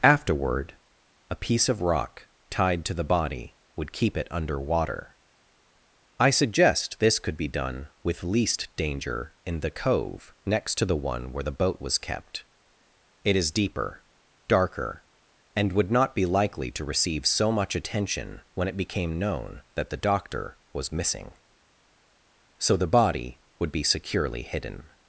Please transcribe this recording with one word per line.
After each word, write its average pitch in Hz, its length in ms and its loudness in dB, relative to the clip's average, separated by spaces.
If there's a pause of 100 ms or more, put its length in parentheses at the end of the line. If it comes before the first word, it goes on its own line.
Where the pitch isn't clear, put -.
Afterward 69 680 2 (560)
a 90 60 -4
piece - 340 0
of 104 140 0
rock 82 440 0 (220)
tied 90 340 2
to - 100 -4
the 82 100 -2
body 71 520 0 (200)
would 78 160 -6
keep - 260 0
it 78 140 -2
under 78 280 -2
water. 73 560 -2 (1040)
I 131 120 6
suggest 123 680 2
this 110 200 4
could 78 180 -4
be 76 100 -2
done 67 400 -4 (160)
with 85 200 -2
least 104 520 0
danger 69 580 -4 (120)
in 85 140 -4
the 78 100 -2
cove 69 640 -2 (120)
next - 340 -2
to 110 60 4
the 90 100 2
one 65 360 -4
where 69 120 -4
the 73 80 -2
boat 92 280 0
was 67 200 -4
kept. - 460 -10 (800)
It 101 120 2
is 87 160 2
deeper, 92 520 -2 (440)
darker, 92 580 0 (500)
and 104 160 2
would 95 200 2
not 127 240 2
be 95 100 4
likely 87 460 0
to 73 140 -6
receive 73 400 -2
so 107 260 2
much 107 240 0
attention - 680 -4 (140)
when 90 120 0
it 95 120 -4
became 85 420 -2
known 64 420 -4 (140)
that - 140 -4
the 73 60 -4
doctor 95 640 -2 (140)
was 69 200 -6
missing. 82 400 -4 (1300)
So - 180 2
the 87 120 2
body 82 520 2 (200)
would 82 100 0
be 73 140 -2
securely 71 580 0
hidden. 64 480 -8 (180)